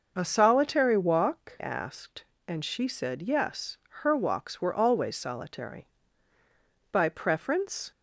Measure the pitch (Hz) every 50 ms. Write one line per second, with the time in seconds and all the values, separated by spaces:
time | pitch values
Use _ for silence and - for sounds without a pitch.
0 | _ _ _ 185 175 - - - 208 220 240 269 294 285 - 302 269 247 226 202
1 | 180 175 165 165 175 247 339 _ _ - - - - - 123 - - 123 - -
2 | - - _ - - _ _ _ _ - 170 156 147 - - - 247 254 - -
3 | - 127 127 131 170 220 294 294 - - - - - - - _ _ _ - -
4 | - 294 302 277 196 135 95 98 _ - - - 175 180 - - 220 240 247 185
5 | 123 107 - - - 127 123 117 - - - - 120 110 - - - _ _ _
6 | _ _ _ _ _ _ _ _ _ _ _ _ _ _ _ _ _ _ - 202
7 | 170 160 - - - 185 160 165 - - 294 370 403 - - - - - _ _